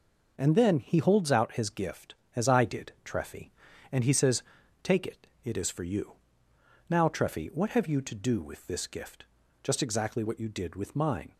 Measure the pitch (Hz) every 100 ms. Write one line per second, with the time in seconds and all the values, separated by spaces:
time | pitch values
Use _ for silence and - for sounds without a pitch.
0 | _ _ _ - 139 160 240 156 - 165
1 | 180 208 151 120 117 - 110 - 90 -
2 | - - _ - 113 127 113 117 - _
3 | - - - - - _ - - - 135
4 | 120 139 135 120 - _ _ _ - 185
5 | - - _ _ 120 104 87 - 87 101
6 | - - _ _ _ _ _ _ _ 170
7 | 160 - 110 - 78 147 202 247 160 143
8 | 131 107 117 110 73 71 - 87 - -
9 | - - - _ _ _ - 123 139 107
10 | 110 120 107 - 110 104 87 95 101 139
11 | 156 98 -